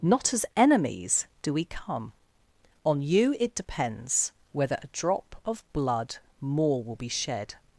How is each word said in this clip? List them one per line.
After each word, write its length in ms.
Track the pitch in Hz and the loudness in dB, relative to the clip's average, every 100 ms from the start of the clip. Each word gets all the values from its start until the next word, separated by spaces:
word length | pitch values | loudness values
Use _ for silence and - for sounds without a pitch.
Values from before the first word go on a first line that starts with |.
Not 320 | 165 254 - | 4 4 2
as 120 | 240 - - | -2 -2 4
enemies 680 | 269 269 139 92 90 - - _ | 6 6 2 -4 -2 -2 -4 _
do 120 | - | -2
we 120 | 147 | -2
come. 480 | 170 - - 135 113 _ _ _ _ _ _ _ 156 | -4 -8 -6 -6 -6 _ _ _ _ _ _ _ 0
On 160 | 147 | 0
you 340 | 143 185 254 285 | 4 4 4 2
it 160 | 240 | -2
depends 800 | - - - 123 107 123 - - _ _ | -2 -8 -4 -4 -4 -4 -2 -2 _ _
whether 260 | 143 135 139 | -2 0 -2
a 60 | 143 | -6
drop 420 | - 165 190 _ - | -4 -2 -2 _ -10
of 180 | - 226 _ | -6 -6 _
blood 420 | 151 135 117 117 - _ _ | -2 0 0 -4 -12 _ _
more 420 | 139 147 156 131 | -4 0 2 0
will 140 | 113 110 | -4 -10
be 140 | 120 | -6
shed. 460 | - - 113 104 - _ | -6 -4 -6 -6 -14 _